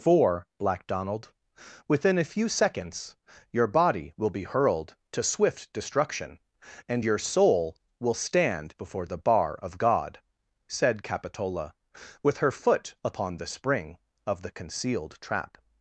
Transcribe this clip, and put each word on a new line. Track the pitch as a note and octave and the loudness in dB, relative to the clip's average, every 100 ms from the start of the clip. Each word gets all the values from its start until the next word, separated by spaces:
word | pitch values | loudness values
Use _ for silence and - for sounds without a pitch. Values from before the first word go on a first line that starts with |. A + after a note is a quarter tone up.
For, | E3 E3+ G#2+ F2 - _ | 6 6 6 2 -6 _
Black | G2+ F#2 - | -2 -2 -4
Donald, | F#2+ F#2+ A2 - _ _ _ - - - | -4 -4 -6 -10 _ _ _ -20 -20 0
within | D3 G3 F#3 | 2 4 2
a | |
few | D#3+ G#3 A3+ | 0 -2 -2
seconds | - G#3 - F2 - - _ _ - _ | 0 0 -2 -10 -12 -16 _ _ -20 _
your | A2+ A#2 | 0 2
body | B2+ F3 A2 D2 - | 4 2 0 -6 -4
will | G#2+ | -2
be | F#2+ | -2
hurled | F2+ B2+ C3+ E2 D#2+ _ _ | -4 2 2 2 -4 _ _
to | - | -4
swift | - - G3+ - - | -4 2 2 2 -10
destruction, | A2 - C#3 D3 - C#2 - _ _ - - - | -10 -2 0 0 -4 -10 -14 _ _ -20 -20 -6
and | B2 | -2
your | A2 G#2 | 0 0
soul | - F3+ G3 F#2+ E2 - _ _ | 0 4 6 4 0 -8 _ _
will | A#2+ | -2
stand | A2+ - F3+ D#3 E2+ D#2 - | -2 0 2 2 -2 -8 -14
before | G2+ G2 E2+ | -10 -8 -6
the | F2 | -2
bar | A#2 A2 D#2 | 2 4 2
of | D#2 F#2 F2+ | -4 -12 0
God!" | A2+ G2+ D2 - _ _ _ _ _ | 2 2 -2 -14 _ _ _ _ _
said | - C3+ G#2+ | 0 0 0
Capitola, | - F#2 F2 - F#2+ F2+ D2+ _ _ - - - | -4 -6 -6 -6 -4 -4 -8 _ _ -20 -20 -2
with | C#3+ - | -2 2
her | C#3+ | -2
foot | - - - - - | 0 0 0 -2 -8
upon | A2+ - F#2+ E2+ | -8 -4 -6 -6
the | E2+ | -10
spring | - C3 C3 D#2 E2+ _ _ - | -8 -4 -2 -4 -16 _ _ -6
of | F#2 | -6
the | F2 | -6
concealed | - F#2+ - B2+ A2 D#2 - | -12 -12 -6 -4 -4 -6 -16
trap. | - G#2 - - _ _ | -6 -6 -6 -18 _ _